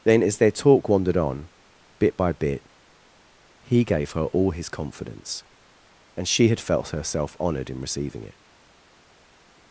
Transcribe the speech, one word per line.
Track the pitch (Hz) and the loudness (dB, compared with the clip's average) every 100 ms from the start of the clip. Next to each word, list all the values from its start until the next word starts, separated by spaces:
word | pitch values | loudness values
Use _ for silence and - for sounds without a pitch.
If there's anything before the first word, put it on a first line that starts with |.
Then, | 110 113 | 6 4
as | 98 - | 4 4
their | 110 | 2
talk | - 147 135 - | 4 6 6 4
wandered | 101 90 87 | 2 2 0
on, | 73 65 80 _ _ _ _ _ | 0 -4 -12 _ _ _ _ _
bit | 107 - | 0 2
by | 90 | -2
bit, | 80 73 69 _ _ _ _ _ _ _ _ _ _ | 0 -2 -4 _ _ _ _ _ _ _ _ _ _
he | - 120 | 0 0
gave | 117 87 73 | 2 -2 -2
her | 82 | -4
all | 78 90 95 | -2 0 0
his | 82 82 | -2 -10
confidence, | - 76 - 60 50 - - _ _ _ _ _ _ _ - | -10 -10 -10 -14 -14 -12 -12 _ _ _ _ _ _ _ -8
and | 92 | -4
she | - 113 | 2 2
had | 113 | 2
felt | - 78 - | 0 -2 -2
herself | 78 - 80 73 - | -6 -4 -4 -6 -4
honoured | 85 71 65 | -4 -4 -6
in | 65 | -10
receiving | 67 71 71 58 | -8 -6 -8 -10
it. | 52 - _ _ _ _ _ _ _ _ _ _ _ _ _ | -16 -20 _ _ _ _ _ _ _ _ _ _ _ _ _